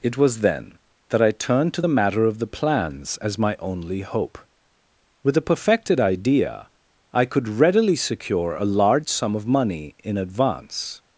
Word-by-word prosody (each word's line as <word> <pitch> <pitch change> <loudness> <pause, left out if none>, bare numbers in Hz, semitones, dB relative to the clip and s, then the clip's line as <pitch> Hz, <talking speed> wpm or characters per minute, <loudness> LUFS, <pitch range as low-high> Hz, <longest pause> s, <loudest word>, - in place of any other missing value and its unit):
"It 120 +1 -2
was 140 -5 +3
then 105 - -1 0.3
that 115 - +2
I 110 -1 +6
turned 135 +9 0
to 175 - -3
the 175 0 +1
matter 110 -6 +2
of 110 -1 0
the 115 - -3
plans 80 - -2
as 105 -1 -5
my 105 -1 0
only 95 0 -6
hope; 95 - -5 0.8
with 140 +3 +1
a 160 - +4
perfected 205 +2 +2
idea 95 +9 +1 0.4
I 125 0 +4
could 125 -2 -2
readily 175 - +4
secure 85 -8 -2
a 100 - -4
large 100 +9 +3
sum 105 -1 0
of 105 +1 -5
money 100 - -1
in 105 -1 -4
advance. 100 +8 -3
110 Hz, 165 wpm, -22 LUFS, 100-140 Hz, 0.8 s, I